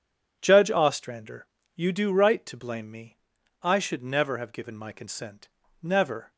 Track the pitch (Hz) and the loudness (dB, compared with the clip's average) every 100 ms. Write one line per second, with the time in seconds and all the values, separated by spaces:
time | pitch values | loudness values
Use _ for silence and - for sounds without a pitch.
0 | _ _ _ _ - 196 202 185 151 - | _ _ _ _ 6 6 6 2 2 0
1 | - 117 110 120 - _ _ - 175 185 | -10 -14 -14 -18 -18 _ _ -4 -4 0
2 | 208 190 202 233 - 123 120 113 110 113 | 0 4 4 4 -4 -14 -8 -8 -10 -16
3 | 113 _ _ _ _ _ 175 202 - 147 | -18 _ _ _ _ _ 0 0 0 -6
4 | 123 143 139 120 117 - 117 107 107 - | -2 0 0 -2 -6 -10 -10 -12 -12 -12
5 | 113 - 110 104 - _ _ _ 160 196 | -14 -12 -12 -14 -20 _ _ _ -2 0
6 | 151 113 - | 0 -4 -10